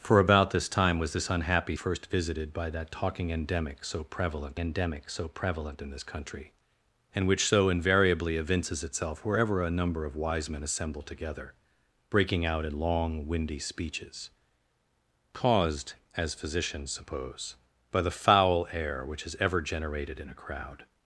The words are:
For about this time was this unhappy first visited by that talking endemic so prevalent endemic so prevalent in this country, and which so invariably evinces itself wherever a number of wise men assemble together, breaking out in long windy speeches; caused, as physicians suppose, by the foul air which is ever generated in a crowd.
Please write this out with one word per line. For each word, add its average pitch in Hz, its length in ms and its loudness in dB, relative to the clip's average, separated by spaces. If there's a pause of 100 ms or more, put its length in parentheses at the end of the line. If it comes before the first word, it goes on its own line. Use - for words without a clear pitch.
For 107 180 8
about 98 300 8
this - 180 0
time 90 300 2
was 82 160 -2
this - 160 -4
unhappy 85 460 0
first 87 320 -4
visited 80 480 -4
by 82 160 -4
that 80 220 -8
talking 90 400 -4
endemic 80 520 -2
so 80 200 -8
prevalent 78 560 -4
endemic 85 500 -4
so 85 200 -6
prevalent 80 540 -6
in 71 100 -10
this 69 140 -12
country, - 480 -12 (600)
and 95 140 2
which 95 180 4
so 98 240 6
invariably 87 680 4
evinces 82 480 0
itself 78 400 -6
wherever 107 360 2
a 85 100 0
number 85 340 0
of 73 100 -8
wise 80 340 -2
men 73 140 -8
assemble 73 400 -6
together, - 520 -10 (540)
breaking 92 360 2
out 80 200 0
in 73 140 -4
long 82 480 0
windy 78 320 -2
speeches; - 720 -10 (1000)
caused, 87 640 2 (200)
as 80 200 -2
physicians 76 580 -4
suppose, - 640 -10 (340)
by 95 100 2
the 87 180 -2
foul 92 520 6
air 73 340 -4
which 76 220 -8
is 80 140 -10
ever 92 200 2
generated 76 600 -6
in - 80 -12
a - 60 -16
crowd. 67 520 -12 (180)